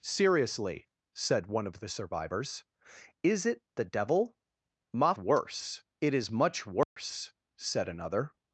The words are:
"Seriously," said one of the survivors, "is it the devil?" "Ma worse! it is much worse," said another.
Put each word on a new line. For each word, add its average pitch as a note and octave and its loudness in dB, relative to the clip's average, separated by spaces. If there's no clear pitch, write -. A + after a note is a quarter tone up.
"Seriously," C3 2
said G#2 0
one G#2 -2
of F2 -10
the A2 -10
survivors, F2+ -6
"is F#3+ 2
it A#3 0
the A#2 0
devil?" C3+ 0
"Ma D3 4
worse! - 0
it D3 2
is A2 -2
much C#3 0
worse," - -4
said - -4
another. F2 -4